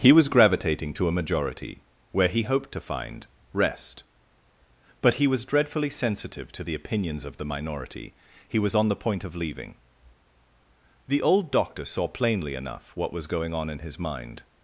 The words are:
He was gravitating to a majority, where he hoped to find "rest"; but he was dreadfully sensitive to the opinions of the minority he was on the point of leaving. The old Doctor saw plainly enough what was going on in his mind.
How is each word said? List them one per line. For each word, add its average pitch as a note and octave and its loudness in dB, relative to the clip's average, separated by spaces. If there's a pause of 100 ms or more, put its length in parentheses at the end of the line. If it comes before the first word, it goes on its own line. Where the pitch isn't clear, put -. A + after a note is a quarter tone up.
He B2+ 10
was D3+ 8
gravitating E2+ 4
to F2 0
a - 2
majority, D#2 -2 (300)
where F#2 4
he A2 0
hoped C3+ -2
to F#2+ -6
find A1+ -8 (240)
"rest"; - -2 (1000)
but B2 4
he C#3 2
was B2+ 0
dreadfully D3 0
sensitive - -4
to F2+ -8
the D#2+ -4
opinions D2+ -4
of C#2+ -8
the D#2 -8
minority C#2+ -8 (320)
he A2+ -2
was G2+ 2
on A2 4
the G#2 2
point G2+ -2
of E2+ -8
leaving. C2 -6 (1300)
The C#3 2
old F3 2
Doctor F#2+ 0
saw F2 -2
plainly G2 -2
enough C2 -10
what E2+ -2
was E2 -6
going E2 -2
on D#2+ -2
in D2+ -6
his D#2 -8
mind. B1 -8 (200)